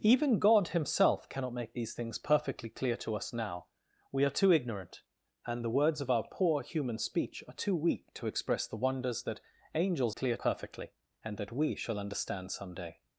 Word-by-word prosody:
Even 245 +1 +6
God 205 -3 +6
Himself 160 -3 +3
cannot 130 -2 -4
make 120 -2 -5
these 120 -3 -4
things 115 -2 -4
perfectly 140 -5 +1
clear 120 +1 -1
to 110 - -4
us 105 - -3
now; 105 -8 -4 0.4
we 135 +1 +3
are 140 - +2
too 195 +4 +5
ignorant, 115 - 0 0.4
and 120 0 -3
the 115 +1 -1
words 150 +1 +3
of 135 - -5
our 115 -3 +4
poor 160 -7 +2
human 125 -5 -2
speech - - -2
are - - -13
too 200 -2 0
weak 170 +1 0
to - - -7
express - - 0
the 110 - -8
wonders 130 -2 0
that - - -4 0.3
Angels 155 - +1
clear 120 +2 -1
perfectly, - - -3 0.3
and 105 -2 -6
that 100 -1 -5
we 150 +6 +1
shall 115 -3 -3
understand 100 -2 -4
some 90 -3 -6
day. 85 -2 -9
125 Hz, 190 wpm, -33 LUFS, 110-155 Hz, 0.4 s, Even